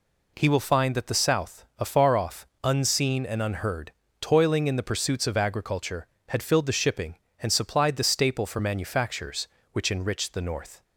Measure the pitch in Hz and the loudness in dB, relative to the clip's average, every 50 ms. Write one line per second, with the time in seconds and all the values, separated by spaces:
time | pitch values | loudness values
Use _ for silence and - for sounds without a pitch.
0 | _ _ _ _ _ _ _ - - 147 143 135 - - 143 131 131 131 123 123 | _ _ _ _ _ _ _ 0 2 4 4 2 2 2 2 2 2 2 0 -2
1 | - - 120 - - - 131 104 85 - - - - _ _ - 120 - - 143 | -4 -2 -2 0 2 2 2 0 -2 -6 -12 -20 -20 _ _ -6 -6 2 4 6
2 | 139 139 127 107 92 82 - - - _ _ _ - 131 135 139 135 131 - - | 6 6 6 4 0 -2 -8 -14 -20 _ _ _ -2 0 0 2 2 0 0 0
3 | 143 131 131 131 131 90 110 110 110 107 101 - - 107 90 80 76 - _ _ | 0 0 0 -2 -2 -2 -2 -2 -2 -2 -2 -2 -2 -4 -4 -4 -10 -14 _ _
4 | _ _ _ _ - - 151 160 165 160 156 156 151 143 135 127 113 - 113 - | _ _ _ _ 0 4 4 6 6 4 2 2 0 0 0 -2 -2 -2 -4 -2
5 | - - 135 127 - 131 101 107 104 104 95 110 - - 101 90 - - 90 85 | 0 -2 -2 0 -2 0 2 2 0 0 -2 -4 -4 -4 -4 -4 -4 -6 -8 -8
6 | - _ _ _ _ - - 120 - - 160 160 151 139 127 - - 143 - - | -10 _ _ _ _ -6 -6 -4 0 2 2 2 2 2 -2 0 0 0 -2 -2
7 | 87 78 82 _ _ _ _ _ - 117 - - 110 - - 147 147 151 139 - | -8 -8 -10 _ _ _ _ _ -4 -2 0 0 -2 0 2 2 2 2 0 0
8 | - - - - 139 131 127 - 107 - - 110 101 104 101 98 90 - - 135 | 0 0 2 2 2 0 2 -2 -4 -4 -2 -2 -2 -2 -2 -2 -4 -2 -2 -2
9 | 101 - - - 80 71 - - - _ _ _ _ _ _ 113 - - 104 92 | -2 -2 -6 -8 -10 -8 -8 -8 -8 _ _ _ _ _ _ -2 -2 0 -2 0
10 | 92 104 98 - - - - 95 87 87 82 73 - - - - _ _ _ | -2 -2 -2 -2 -4 -6 -4 -4 -4 -4 -4 -6 -8 -14 -20 -20 _ _ _